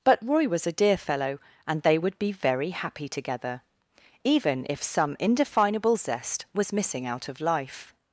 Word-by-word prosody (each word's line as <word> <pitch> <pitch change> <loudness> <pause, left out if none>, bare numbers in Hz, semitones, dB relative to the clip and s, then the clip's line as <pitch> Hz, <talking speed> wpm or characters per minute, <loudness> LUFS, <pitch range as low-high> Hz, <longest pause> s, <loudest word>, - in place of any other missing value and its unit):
But 260 -2 +7
Roy 295 +5 +3
was 170 -7 -1
a 170 - 0
dear 200 +3 +4
fellow 140 -3 -3 0.3
and 155 -1 -2
they 155 -1 +6
would 185 +3 -2
be 205 0 -1
very 145 -4 0
happy 160 -5 -6
together, 125 -3 -6 0.6
even 190 - +2
if 145 -1 -4
some 150 -4 0
indefinable 225 -1 +3
zest 120 - -4
was 205 +1 -1
missing 185 -11 -1
out 120 +1 -5
of 140 0 -11
life. 160 -4 -2
165 Hz, 170 wpm, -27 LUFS, 140-205 Hz, 0.6 s, But